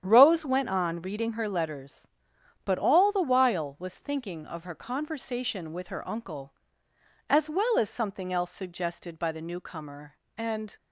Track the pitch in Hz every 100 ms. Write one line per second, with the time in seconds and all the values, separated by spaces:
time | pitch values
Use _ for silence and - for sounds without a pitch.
0 | 185 226 294 330 285 262 254 190 175 170
1 | 180 208 226 220 214 185 160 143 139 -
2 | - _ _ _ _ _ - 190 226 320
3 | 403 403 277 254 254 185 147 143 180 -
4 | - 285 214 165 151 170 180 156 - 262
5 | 302 302 - 247 233 196 160 170 180 175
6 | - 220 214 147 139 _ _ _ _ _
7 | _ _ _ 302 311 311 466 403 214 -
8 | 208 - 185 180 180 - 185 170 170 -
9 | 175 165 165 160 165 180 - 170 147 143
10 | 147 _ _ - 226 220 214 - _